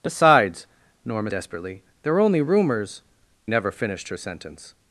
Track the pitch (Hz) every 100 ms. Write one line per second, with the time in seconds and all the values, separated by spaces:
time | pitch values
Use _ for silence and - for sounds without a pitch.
0 | 135 - 160 143 101 87 - _ _ _
1 | 120 110 107 98 - 85 92 95 _ _
2 | 151 175 214 175 147 202 175 113 101 -
3 | _ _ _ _ - 113 98 - 113 92
4 | - 90 101 82 78 73 - _ _